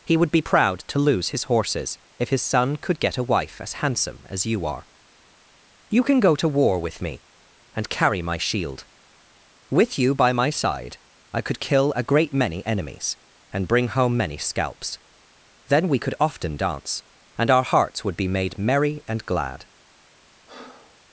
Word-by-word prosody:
He 165 - +3
would 165 -2 +3
be 165 - +4
proud 95 - +3
to 140 - -1
lose 145 -11 +3
his - - -2
horses - - 0 0.2
if 120 - -2
his 135 -2 +1
son 125 +3 +2
could 175 +1 -3
get - - 0
a 125 - 0
wife - - 0
as - - -6
handsome - - -2
as 95 +1 -1
you 110 -7 -2
are. 75 -4 -6 1.0
You 245 +4 +4
can 275 -1 +4
go 180 -8 +6
to 160 - +1
war 140 - +3
with 85 -1 -7
me, - - -7 0.5
and - - -5
carry - - +2
my 85 0 -3
shield. 70 -4 -3 0.8
With - - +3
you 130 +2 +3
by 125 -1 +5
my 125 +3 +2
side, 65 - -3 0.4
I - - -1
could - - -4
kill 140 +1 +2
a 120 - -1
great 145 +2 +3
many 105 -9 -1
enemies, 110 -4 -3 0.3
and 95 -1 -3
bring 120 +1 +3
home 120 +1 +1
many 75 -10 -2
scalps. - - -3 0.7
Then 155 +6 +4
we 135 -6 +2
could - - -4
often 90 - -1
dance, - - -3 0.3
and 115 +2 +1
our 130 0 +7
hearts 125 - +1
would 100 -5 -3
be 95 0 -2
made 95 +1 -2
merry 140 +7 +1
and 110 0 -4
glad." 80 -8 -4
125 Hz, 175 wpm, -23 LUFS, 95-145 Hz, 1.0 s, our